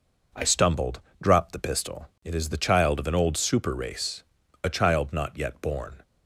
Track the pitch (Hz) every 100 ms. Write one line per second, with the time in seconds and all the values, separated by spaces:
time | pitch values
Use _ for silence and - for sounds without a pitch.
0 | _ _ _ - - - 90 76 64 -
1 | _ _ - 87 - - - - - -
2 | - _ 85 85 78 87 - 90 78 71
3 | 78 87 85 80 - 123 - 64 60 -
4 | - - _ _ _ _ 82 - 95 80
5 | 71 78 69 - 67 - - 69 58 67
6 | _ _